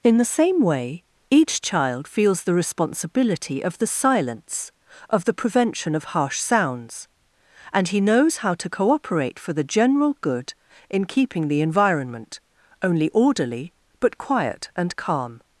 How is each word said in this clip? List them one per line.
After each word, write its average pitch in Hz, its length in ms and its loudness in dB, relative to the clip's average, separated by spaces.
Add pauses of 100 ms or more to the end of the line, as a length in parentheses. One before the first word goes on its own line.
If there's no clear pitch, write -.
In 233 140 6
the 240 80 4
same 349 380 2
way 139 400 -2 (260)
each 302 320 4
child 135 460 -2
feels 208 360 0
the 175 120 0
responsibility 175 1040 -2
of - 160 -6
the 226 80 0
"silence," 185 840 -2 (380)
of - 160 0
the - 80 2
prevention 233 600 0
of 156 120 -2
harsh - 340 -2
sounds, 127 680 -2 (640)
and 190 180 2
he 202 120 0
knows 233 360 4
how 190 180 -2
to 175 140 -10
cooperate 196 680 -2
for - 160 -8
the 147 100 -2
general 269 580 2
good 127 320 -4 (360)
in 196 160 0
keeping 185 420 0
the 147 140 2
environment, 156 800 0 (420)
only 170 280 2
orderly, 170 640 0 (260)
but - 180 0
quiet 190 580 -2
and 175 200 -2
calm. 123 460 -4 (180)